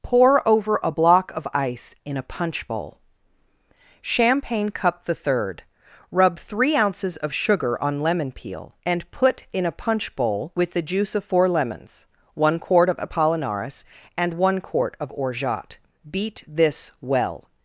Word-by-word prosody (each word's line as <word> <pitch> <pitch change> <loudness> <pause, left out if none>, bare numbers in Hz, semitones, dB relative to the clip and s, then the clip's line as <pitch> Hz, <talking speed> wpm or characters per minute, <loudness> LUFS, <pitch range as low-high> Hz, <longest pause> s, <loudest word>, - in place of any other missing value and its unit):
Pour 255 +2 +5
over 220 -1 +3
a - - 0
block 170 +4 +5
of 160 - -7
ice 130 -4 -1
in 145 -1 -6
a 135 - -3
punch 165 +4 -5
bowl. - - -7 1.0
Champagne 235 -3 +2
Cup 175 -3 -1
the 170 - -1
Third 120 - -3 0.5
Rub 185 -1 +4
three 255 - 0
ounces 200 - +2
of 150 -2 -5
sugar 185 - +1
on 145 0 -1
lemon 160 -4 -1
peel - - -12
and 175 -1 -2
put 260 0 +1
in 185 -2 -1
a 170 - -1
punch 225 +4 -3
bowl 120 - -2
with 175 -1 0
the 175 - 0
juice 195 +6 0
of 205 - 0
four 185 -2 +3
lemons, 145 -9 -3 0.3
one 155 +2 +2
quart 175 +1 +4
of 180 - +1
apollinaris, 140 -7 -1 0.3
and 175 -1 0
one 190 +2 +1
quart - - -2
of 150 -3 -7
orgeat. 130 -1 -4 0.3
Beat 205 +3 -3
this 155 -1 +3
well. 130 -1 -2
175 Hz, 155 wpm, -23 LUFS, 145-195 Hz, 1.0 s, Pour